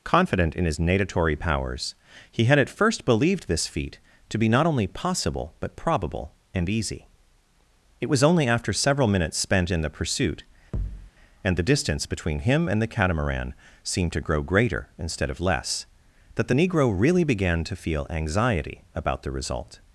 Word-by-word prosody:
Confident 130 - +3
in 90 - -1
his 80 -3 -2
natatory 90 -3 +1
powers, 70 -6 -3 0.4
he 115 - +2
had 145 +5 +7
at 135 - +4
first 220 +2 +1
believed 150 - +3
this 85 -3 +1
feat 70 0 -8 0.3
to 110 - -3
be 115 0 +3
not 125 +7 +5
only 135 - +2
possible, 90 - -3
but - - -8
probable - - -3 0.2
and 90 -3 -1
easy. 110 -1 -3 0.9
It - - -4
was 145 -3 +3
only 155 -1 +6
after 115 -1 +1
several 140 +5 +3
minutes 95 -6 +1
spent 90 +3 +2
in 90 -4 0
the 75 - -2
pursuit, 75 - -2 1.0
and 90 -1 +1
the 90 - +1
distance 140 - +2
between 75 -3 -5
him 145 - +2
and 105 +2 +1
the 115 - 0
Catamaran 75 - -1 0.3
seemed 85 -3 -1
to - - -2
grow 75 -3 -1
greater 70 - +1
instead - - -4
of - - -8
less, - - 0 0.5
that - - -1
the 125 - +2
negro 145 - +4
really 175 - +4
began 95 - +1
to 95 - -7
feel 80 -5 -4
anxiety 80 -2 -1
about - - -3
the 70 - -6
result. 65 -1 -7
95 Hz, 170 wpm, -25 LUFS, 80-135 Hz, 1.0 s, had